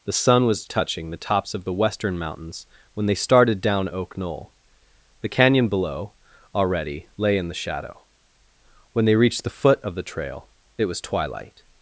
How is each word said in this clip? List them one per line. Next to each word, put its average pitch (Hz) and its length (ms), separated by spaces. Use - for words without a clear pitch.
The 101 60
sun 123 340
was 110 240
touching 82 400
the 82 80
tops - 360
of 95 120
the 92 80
western 101 440
mountains 82 480
when 107 120
they 101 100
started 120 440
down 98 300
Oak 92 280
Knoll. 85 340
The 110 80
canyon 127 380
below, 90 460
already, 85 520
lay 101 200
in 87 120
the 80 40
shadow. - 480
When 113 120
they 110 100
reached 113 280
the - 60
foot - 340
of 92 120
the 90 60
trail, 67 460
it 110 80
was 87 160
twilight. 65 640